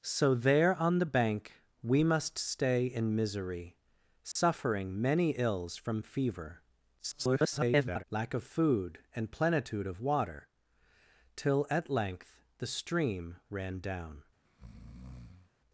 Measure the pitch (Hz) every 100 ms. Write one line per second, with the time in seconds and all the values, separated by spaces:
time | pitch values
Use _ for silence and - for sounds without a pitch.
0 | - - 143 127 127 143 175 185 165 175
1 | 165 127 113 104 - - _ _ 113 135
2 | 160 160 - - - - 131 123 123 123
3 | 113 110 107 101 92 87 82 _ _ _
4 | _ _ - - 170 160 127 101 95 95
5 | 127 160 170 123 120 95 87 - - 110
6 | - - 127 90 78 80 _ _ _ _
7 | - - 127 131 156 - 123 143 123 90
8 | - 107 113 120 - - 160 113 87 78
9 | _ - 110 - 165 160 - 107 95 90
10 | 131 147 101 73 - _ _ _ _ _
11 | _ _ _ - 143 139 143 156 165 131
12 | 98 90 - - _ _ 120 - - 170
13 | 143 95 85 87 _ 101 95 92 95 92
14 | 82 73 - _ _ _ 60 53 57 60
15 | 64 62 58 90 _ _ _